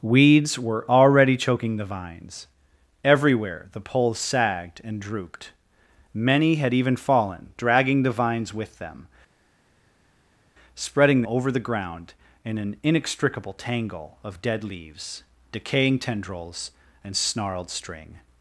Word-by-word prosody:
Weeds 145 +5 +6
were 115 -2 -4
already 135 +1 +7
choking 120 -3 -2
the 105 - -7
vines. 90 -4 -13 0.6
Everywhere 125 - +3
the 110 - -11
poles 120 +2 -1
sagged 90 -10 -2
and 110 -2 -9
drooped. 100 -5 -11 0.6
Many 135 +9 +2
had 130 -5 -1
even 130 0 +2
fallen, 110 -10 -1
dragging 130 +3 +3
the 130 - +1
vines 115 -3 -2
with 110 -1 -10
them, - - -15 1.7
spreading 140 -3 +3
over 125 +4 -2
the 135 - -1
ground 90 -9 -7 0.3
in 110 -1 -6
an 100 0 -7
inextricable 145 -9 -1
tangle 100 -10 -8
of 95 -5 -14
dead 110 -2 -3
leaves, 85 -7 -12 0.3
decaying 135 -1 0
tendrils, 95 -8 -8 0.3
and 100 -1 -9
snarled 95 -6 -2
string. 80 -4 -11
115 Hz, 120 wpm, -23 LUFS, 100-130 Hz, 1.7 s, already